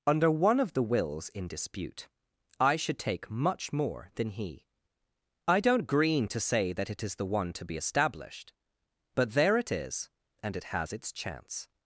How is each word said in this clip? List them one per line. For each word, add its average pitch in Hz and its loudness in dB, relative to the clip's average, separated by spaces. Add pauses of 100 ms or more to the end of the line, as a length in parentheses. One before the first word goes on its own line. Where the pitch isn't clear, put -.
Under 156 6
one 190 4
of 240 0
the 135 2
wills 92 0
in 92 -6
dispute, - -8 (520)
I 139 6
should 160 -2
take - -4
much 127 -2
more 123 -4
than 110 -2
he. 92 -8 (800)
I 180 4
don't 247 4
green 147 2
to 120 -4
say 101 0
that 98 -4
it 104 -6
is 104 -4
the 104 -2
one 95 0
to - -8
be 82 -6
established, - -2 (640)
but 120 2
there 175 4
it 240 -2
is, 69 -4 (320)
and 101 -6
it - -6
has 82 -4
its - -8
chance." - -10 (180)